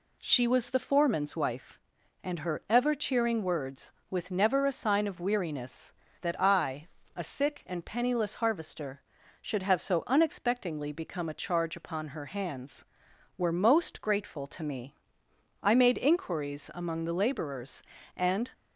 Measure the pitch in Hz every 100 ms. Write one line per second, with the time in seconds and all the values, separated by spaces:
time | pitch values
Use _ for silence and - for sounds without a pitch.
0 | _ _ - - 240 254 - 254 - 277
1 | 294 165 147 165 139 123 - - _ _
2 | _ _ 185 165 160 151 - 233 269 294
3 | - 254 233 233 185 170 135 139 - _
4 | _ 185 - 180 214 277 277 262 220 202
5 | 208 175 180 208 170 147 123 - - _
6 | _ _ 170 165 190 196 143 139 156 -
7 | - - 165 - 285 294 - 180 - 233
8 | 247 240 208 - 226 190 160 - 139 139
9 | _ _ - _ - 208 190 180 - 175
10 | - 277 320 - 240 247 180 151 147 147
11 | 160 185 165 156 - 170 165 170 - 160
12 | 156 151 143 202 185 131 131 - - _
13 | _ _ _ - 175 170 208 311 - -
14 | - 208 - 151 139 - 151 131 127 _
15 | _ _ _ _ _ _ 196 247 247 247
16 | 285 320 - 160 143 143 - - 175 165
17 | 165 170 220 247 151 135 120 - - -
18 | - - 180 190 247 _ _